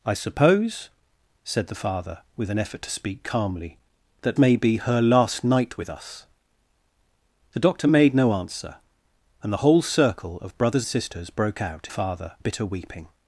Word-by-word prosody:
"I - - -1
suppose," 200 +9 +2 0.5
said - - -3
the - - -10
father, 95 -2 -6 0.2
with 115 -4 -5
an 105 - -2
effort 105 - -5
to - - -10
speak 100 -1 -7
calmly, 90 -8 -5 0.5
"that - - -2
may 125 -3 +7
be 115 -2 +2
her 120 0 0
last 120 0 +4
night 125 0 +1
with - - -8
us." - - -13 1.3
The - - -4
doctor 175 -4 +2
made 150 -2 +6
no 130 -5 +4
answer, 90 -3 -8 0.7
and 105 - -5
the 100 - -2
whole 155 +6 +6
circle 95 - 0
of 95 - -14
brothers 120 +1 +1
sisters 85 -9 -5
broke 105 -1 -3
out 80 +1 -7
father 95 -3 -6
bitter 110 - -5
weeping. 90 -4 -11
115 Hz, 165 wpm, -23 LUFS, 95-130 Hz, 1.3 s, may